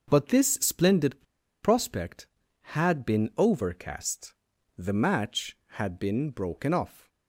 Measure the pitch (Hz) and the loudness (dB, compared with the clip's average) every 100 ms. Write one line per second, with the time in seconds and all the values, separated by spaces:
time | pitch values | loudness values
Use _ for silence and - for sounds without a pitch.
0 | - 147 - 254 277 - - - 175 196 | 4 2 4 2 2 0 -4 2 4 4
1 | 139 - _ _ _ _ - 240 - 98 | 0 -4 _ _ _ _ 2 2 0 -6
2 | 85 - - _ _ _ - 151 175 156 | -8 -12 -20 _ _ _ -8 0 2 0
3 | 117 107 107 - 208 180 92 87 - - | 0 0 0 2 2 2 -2 -6 -12 -8
4 | - - - _ _ _ _ - 90 101 | -8 -8 -14 _ _ _ _ -10 -4 0
5 | 156 165 104 - - - _ - 101 87 | 0 0 -2 -6 -10 -16 _ -6 -6 -4
6 | 98 110 151 120 92 80 139 170 - - | -2 -2 -4 -6 -8 -4 -2 -2 -4 -12
7 | _ _ | _ _